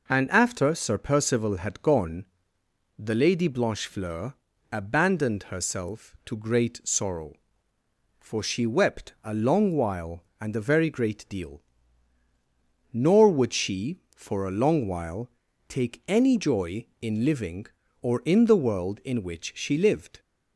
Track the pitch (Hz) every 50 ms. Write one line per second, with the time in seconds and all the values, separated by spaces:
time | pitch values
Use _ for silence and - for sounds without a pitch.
0 | _ - 135 131 135 131 180 214 240 240 - - 139 143 165 - - - 107 98
1 | - - 139 147 143 - 135 113 110 107 101 87 87 104 - - - 151 147 120
2 | 92 80 80 87 101 _ _ _ _ _ _ _ _ _ _ _ _ _ _ -
3 | 110 107 110 113 135 175 190 165 180 160 123 123 120 113 107 - - - - 104
4 | 92 87 80 82 95 135 - _ _ _ _ _ _ _ - 107 101 104 127 151
5 | 170 190 196 156 147 120 107 98 - - 101 90 - - - 98 90 87 107 -
6 | - - - - _ - 123 107 107 110 120 120 120 117 - - _ - - -
7 | 110 98 90 82 78 73 - _ _ _ _ _ _ _ _ _ _ _ _ _
8 | _ _ _ _ _ - - 110 101 - - - 120 113 113 170 202 - - -
9 | - - _ _ - 110 107 107 110 123 156 202 214 196 170 143 120 104 95 87
10 | 82 82 85 82 _ _ _ _ 107 107 104 117 104 117 147 160 165 160 - -
11 | 120 110 107 - - _ 101 95 85 73 71 73 _ _ _ _ _ _ _ _
12 | _ _ _ _ _ _ _ _ _ _ _ _ _ _ _ _ _ _ - 113
13 | 127 160 196 214 220 208 170 135 123 117 - - - - 98 92 101 139 185 _
14 | _ _ _ _ - - 110 98 95 95 95 104 127 151 165 156 117 95 90 85
15 | 85 82 85 101 120 - _ _ _ _ _ _ _ _ - 139 123 117 - -
16 | _ - 190 226 262 269 254 208 - 151 123 98 90 85 92 113 - _ _ _
17 | - 113 107 107 117 151 160 123 107 85 85 95 107 - _ _ _ _ _ _
18 | - 123 120 120 - 151 180 226 233 220 220 185 135 117 104 92 87 95 104 -
19 | _ 135 127 117 92 87 85 85 - - - - - - 143 156 190 214 170 78
20 | - - - - _ _ _ _ _ _ _